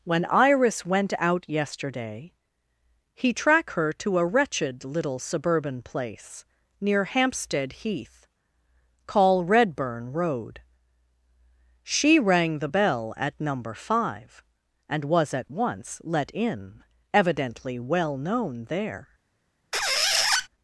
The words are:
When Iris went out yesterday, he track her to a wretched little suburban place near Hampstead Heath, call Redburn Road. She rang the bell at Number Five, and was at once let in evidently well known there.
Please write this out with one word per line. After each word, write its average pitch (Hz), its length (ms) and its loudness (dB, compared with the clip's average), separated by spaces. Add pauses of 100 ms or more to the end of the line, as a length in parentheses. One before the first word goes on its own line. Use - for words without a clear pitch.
When 170 220 0
Iris 254 580 4
went 190 360 0
out 175 280 0
yesterday, 139 840 -6 (800)
he 247 200 0
track 214 380 2
her 156 220 0
to 190 240 -2
a 170 80 4
wretched 170 580 -2
little 139 360 -4
suburban 147 640 -2
place - 600 -8 (360)
near 202 240 2
Hampstead 175 720 -2
Heath, - 520 -8 (800)
call 190 400 4
Redburn 135 680 2
Road. 147 500 -4 (1200)
She 311 340 4
rang 175 420 4
the 147 80 -2
bell 143 520 0
at 143 240 -4
Number 127 340 -4
Five, 180 720 -4 (440)
and 147 140 -2
was 156 300 2
at 127 180 -4
once 151 540 -6
let 156 280 -2
in 113 500 -6 (300)
evidently 139 680 0
well 147 380 -2
known 147 480 -4
there. 160 440 -6 (1500)